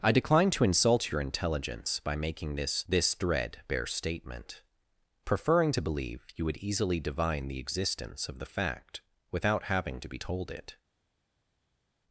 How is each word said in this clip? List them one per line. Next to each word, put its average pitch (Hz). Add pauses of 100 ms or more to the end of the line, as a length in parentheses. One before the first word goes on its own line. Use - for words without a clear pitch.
I 107
decline 156
to -
insult 117
your 76
intelligence 69
by 73
making 78
this 71
this 87
thread 73
bare 64
statement, - (640)
preferring 156
to -
believe 71 (120)
you 80
would 78
easily 95
divine 76
the 67
existence -
of 65
the 69
fact - (280)
without 104
having 85
to -
be 64
told 90
it. - (1300)